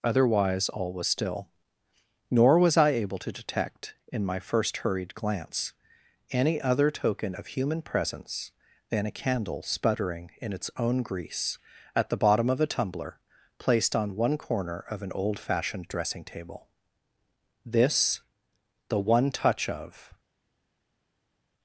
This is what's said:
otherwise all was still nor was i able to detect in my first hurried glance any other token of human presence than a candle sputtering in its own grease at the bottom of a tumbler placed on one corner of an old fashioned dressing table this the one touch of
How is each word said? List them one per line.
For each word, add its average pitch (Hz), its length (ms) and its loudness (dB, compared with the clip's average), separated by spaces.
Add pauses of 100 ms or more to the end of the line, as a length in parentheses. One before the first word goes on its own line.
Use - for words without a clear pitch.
otherwise 107 640 2
all 90 240 -4
was 90 140 -4
still 95 420 -4 (800)
nor 123 280 8
was 175 180 6
i 151 140 6
able 104 300 -2
to - 120 -6
detect - 640 -6 (180)
in 107 140 0
my 92 140 -2
first - 380 -2
hurried 95 360 -4
glance - 600 -4 (580)
any 143 280 2
other 139 300 2
token 107 460 0
of - 140 -10
human 147 340 -2
presence - 720 -4 (380)
than 107 140 0
a 107 60 -4
candle 101 500 -2
sputtering 90 680 -2 (100)
in 104 120 -4
its - 240 -8
own 123 260 0
grease - 560 -6 (360)
at 117 140 2
the 117 80 0
bottom 110 320 4
of 131 120 0
a 151 60 2
tumbler 90 520 -4 (400)
placed 117 360 2
on 104 200 0
one 120 220 0
corner 90 520 -4
of 101 140 -6
an 95 100 -8
old 101 240 -2
fashioned 90 520 -4
dressing 85 340 -6
table 85 460 -14 (960)
this 117 560 2 (680)
the 107 120 0
one 117 340 4
touch - 360 0
of - 460 -10 (1500)